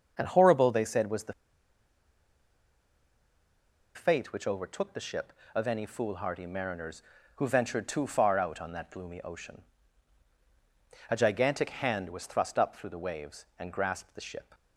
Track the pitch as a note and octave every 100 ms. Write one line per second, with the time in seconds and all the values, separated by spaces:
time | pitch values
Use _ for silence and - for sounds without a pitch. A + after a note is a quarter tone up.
0 | _ - A2+ F3+ F#3 C#3+ B2+ A2+ A2 A#2+
1 | G#2 G#2 - - _ _ _ _ _ _
2 | _ _ _ _ _ _ _ _ _ _
3 | _ _ _ _ _ _ _ _ _ -
4 | - D#3 - G#2 - G2 F2+ - G3 -
5 | - F#2 - - - - A#2 A2 G#2+ -
6 | A2+ F#2+ G2+ F2 F2 F#2+ F#2+ F2 D#2+ -
7 | _ - _ - C#3 B2+ A2+ A#2+ G2+ D#3
8 | C#3 - G#2+ G2 F2+ D#2 E2 E2+ E2 F#2
9 | F2+ F2 - E2+ - - _ _ _ _
10 | _ _ _ _ _ _ _ _ _ -
11 | - A#2 A2 G2+ C3 C#3 D3 - C3 G#2
12 | F2+ F2 - - F#2 - - - G2+ E2+
13 | F2+ D#2+ D2 - - _ F2+ F#2 F#2+ F#2
14 | - - - - - _ _